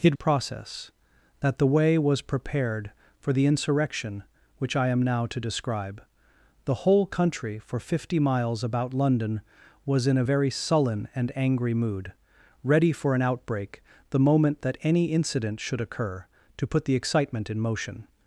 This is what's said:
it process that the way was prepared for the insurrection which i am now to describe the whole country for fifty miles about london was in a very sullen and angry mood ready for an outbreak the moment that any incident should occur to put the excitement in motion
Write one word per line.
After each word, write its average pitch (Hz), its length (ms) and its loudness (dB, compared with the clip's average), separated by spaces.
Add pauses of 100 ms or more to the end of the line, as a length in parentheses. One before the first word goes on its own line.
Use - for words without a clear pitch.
it 165 140 6
process - 760 -4 (500)
that 135 180 0
the 143 80 6
way 156 300 4
was 143 240 2
prepared 117 680 -4 (280)
for 143 140 -2
the 135 120 4
insurrection 143 760 -2 (360)
which 135 180 -4
i 127 100 2
am 127 160 2
now 120 240 0
to 117 140 -6
describe 107 600 -6 (640)
the - 220 -2
whole 196 200 4
country 123 540 -2
for 117 220 -6
fifty - 360 -4
miles 123 460 0
about 123 300 -4
london 120 480 2 (440)
was 135 220 0
in 135 100 4
a 127 60 2
very 139 300 2
sullen 123 640 0
and 120 200 -2
angry 131 380 0
mood 101 400 -2 (500)
ready 156 300 4
for 135 220 0
an 127 80 2
outbreak 117 600 -4 (280)
the 139 80 0
moment 147 420 4
that 131 220 -4
any 170 240 2
incident 120 520 -2
should 117 220 -6
occur 98 460 -8 (320)
to 135 80 -2
put 156 180 -2
the 135 100 2
excitement 127 540 -2
in 107 100 -4
motion 110 460 -4 (220)